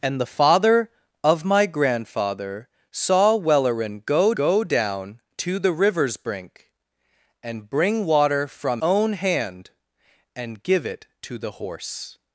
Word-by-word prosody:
And 135 -1 -2
the 125 - -1
father 215 - +4 0.3
of 155 +2 +3
my 200 +1 +4
grandfather 115 - -3 0.2
saw 200 +4 +3
Welleran 120 - 0
go 185 +10 +3
go 195 +7 +2
down 100 - -3 0.2
to 180 +2 -3
the 190 -2 +1
river's 170 - +1
brink 95 -3 -11 0.7
and 115 -3 -10
bring 195 - 0
water 145 -2 +2
from 125 -3 -5
own 205 +6 +1
hand 175 - -3 0.6
and 115 -4 -10
give 185 +5 0
it 445 -1 -9 0.2
to - - -10
the - - -8
horse. - - -10
150 Hz, 130 wpm, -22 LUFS, 115-195 Hz, 0.7 s, father